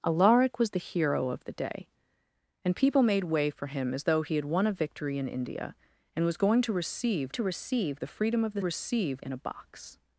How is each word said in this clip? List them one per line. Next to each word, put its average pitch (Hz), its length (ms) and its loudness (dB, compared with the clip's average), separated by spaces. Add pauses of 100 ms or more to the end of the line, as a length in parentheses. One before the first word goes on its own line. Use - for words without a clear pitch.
Alaric 214 540 4
was 226 140 2
the 185 80 -2
hero 143 500 0
of 127 140 -6
the - 80 -10
day, - 380 -8 (760)
and 180 100 2
people 269 280 4
made 202 220 2
way 151 260 2
for - 160 -8
him 131 260 -2
as 139 120 -6
though 160 180 2
he 156 120 -2
had 147 100 0
won 170 200 0
a 214 60 2
victory 151 480 -4
in 135 80 -2
India, - 480 -6 (400)
and 165 100 2
was 170 160 0
going 220 220 4
to 226 100 -2
receive 175 600 -2
to 226 100 -4
receive 185 580 -2
the 143 60 -4
freedom 226 360 0
of 214 100 -2
the 202 100 -2
receive 175 600 -2
in 131 100 -6
a 131 40 -6
box. - 600 -12 (220)